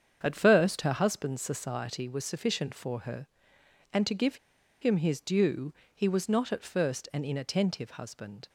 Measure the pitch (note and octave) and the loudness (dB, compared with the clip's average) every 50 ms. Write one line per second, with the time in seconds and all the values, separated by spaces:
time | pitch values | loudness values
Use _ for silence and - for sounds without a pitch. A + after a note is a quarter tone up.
0 | _ _ _ _ - C#3+ C#3+ - - G#3+ A3 E3+ E3 F#3+ - - - D3+ B2+ - | _ _ _ _ -4 -4 -2 4 8 8 8 8 6 4 0 0 0 0 2 2
1 | F#3+ G#3 - - - C#3 C3 B2 - - C#3 - - C3+ B2 A#2+ A#2+ A#2+ - - | 2 0 0 -2 -6 -6 -6 -6 -6 -6 -6 -6 -6 -6 -6 -6 -6 -6 -6 -8
2 | B2+ B2 B2+ C#3 - - - - - A#3 - - D3+ C3 C3 - - C3 B2 A2+ | -8 -6 -6 -6 -6 -6 -10 -2 -2 -2 0 0 -4 -6 -6 -10 -8 -6 -6 -6
3 | - A#2+ A#2+ B2 C#3+ _ _ _ _ _ _ _ _ _ _ _ _ _ - G3+ | -6 -8 -8 -8 -10 _ _ _ _ _ _ _ _ _ _ _ _ _ 0 0
4 | G#3 - A3 F#3+ A#3+ C#4 - - _ _ _ _ _ _ _ _ - B3 G#3 E3+ | 0 0 0 0 0 0 0 -4 _ _ _ _ _ _ _ _ 2 2 2 4
5 | D3+ E3+ C#3+ - _ - F#3 G3 G3+ D#3 - - C3 D#3 - _ _ _ _ _ | 4 2 0 0 _ 0 4 4 4 4 2 -2 -8 -10 -12 _ _ _ _ _
6 | G#3 G3 F#3 F#3+ - - G#3+ A3+ B3+ - A3 - - - - F#3 E3 C3+ B2+ - | 0 2 2 0 0 2 0 0 2 0 -6 -6 -8 -4 0 0 0 0 0 -4
7 | - - - D3 C#3+ C#3 C#3+ C#3 C3+ - - F#3 G3+ F#3 - - B2 - - - | -8 -8 -6 -6 -4 -2 -4 -4 -6 -2 0 2 2 2 0 -4 -10 -10 -10 -12
8 | A#2+ - - - A2 G#2 G2+ G#2 - _ | -12 -12 -12 -14 -14 -14 -14 -16 -18 _